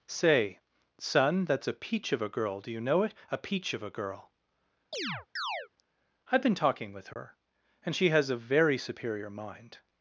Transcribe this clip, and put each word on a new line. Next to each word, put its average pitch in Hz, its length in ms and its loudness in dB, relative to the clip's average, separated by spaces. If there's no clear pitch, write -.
Say, 123 520 2
son, 156 480 2
that's 143 220 -2
a 123 60 -2
peach - 380 -6
of 120 100 0
a 107 80 -2
girl, 101 300 -4
do 120 120 -12
you 113 100 -6
know 147 220 2
it? 214 100 -4
A 135 80 -4
peach - 360 -6
of 104 100 -8
a 101 80 -10
girl! 98 400 -8
I've 254 120 4
been 226 120 4
talking 120 380 0
with 98 160 -14
her, 127 260 -12
and 165 100 -2
she 180 160 4
has 147 200 4
a 123 60 2
very 135 420 4
superior 107 520 -6
mind." 104 480 -14